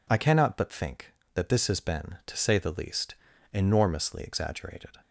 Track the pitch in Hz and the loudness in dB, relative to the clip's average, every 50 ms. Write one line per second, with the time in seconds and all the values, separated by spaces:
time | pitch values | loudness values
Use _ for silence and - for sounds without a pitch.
0 | _ - 113 107 - 156 156 160 147 127 - - - - - - - 71 64 - | _ 2 0 2 4 4 6 6 4 2 2 -2 -4 -4 -2 -6 -6 -6 -6 -12
1 | - - _ _ _ _ _ - 82 - 92 - - - 98 - _ - 82 78 | -18 -20 _ _ _ _ _ -4 0 2 2 2 2 0 -2 -2 _ -4 -4 -4
2 | 73 - 90 - _ - - - - - 110 98 - 82 78 - - - - - | -6 -10 -14 -14 _ -12 -8 -2 2 2 2 2 2 -2 -6 -4 -8 -6 -6 -6
3 | - - - _ _ _ _ _ _ _ - 104 95 98 107 107 107 92 80 76 | -8 -8 -12 _ _ _ _ _ _ _ -2 0 2 4 6 4 4 4 2 -2
4 | - - - - - - - - 78 78 - - - - - - - - - - | -6 -6 -8 -8 -12 -10 -6 -6 -6 -6 -6 -10 -12 -12 -14 -14 -18 -20 -20 -20
5 | _ _ | _ _